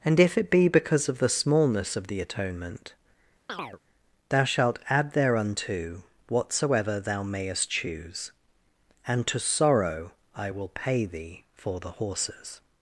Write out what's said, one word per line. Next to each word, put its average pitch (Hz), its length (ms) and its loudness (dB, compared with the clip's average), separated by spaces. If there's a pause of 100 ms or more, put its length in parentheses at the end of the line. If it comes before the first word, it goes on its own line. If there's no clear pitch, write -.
And 160 160 4
if 180 180 6
it 214 120 0
be 180 180 6
because 156 400 4
of 127 120 -4
the 123 100 4
smallness 143 640 2
of 92 120 -6
the 101 120 -4
atonement, 90 760 -8 (1400)
thou 135 160 4
shalt 123 340 2 (100)
add 143 240 0
thereunto 104 920 0 (240)
whatsoever 113 720 0
thou 101 240 -2
mayest 98 460 -4
choose, 82 600 -8 (760)
and 123 200 0
to - 120 -2
sorrow 98 720 2 (240)
I 101 140 -6
will 98 220 -8
pay 127 340 -2
thee 82 400 -10 (100)
for 92 260 -6
the 87 120 -10
horses." - 720 -8 (200)